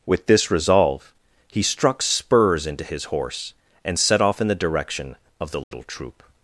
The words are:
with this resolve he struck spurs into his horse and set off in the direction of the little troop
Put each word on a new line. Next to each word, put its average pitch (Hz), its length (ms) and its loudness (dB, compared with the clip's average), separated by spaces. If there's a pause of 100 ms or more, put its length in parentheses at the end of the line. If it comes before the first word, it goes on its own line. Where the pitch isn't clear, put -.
with 90 180 0
this - 240 4
resolve 82 640 2 (360)
he - 140 -4
struck - 400 0
spurs 92 640 2
into 73 180 -8
his 73 220 -10
horse - 480 -8 (300)
and 90 160 -2
set 107 240 2
off 101 180 2
in 107 80 0
the 101 80 0
direction 78 600 -4 (260)
of 78 100 -8
the 73 80 -6
little 64 240 -14
troop - 400 -14 (200)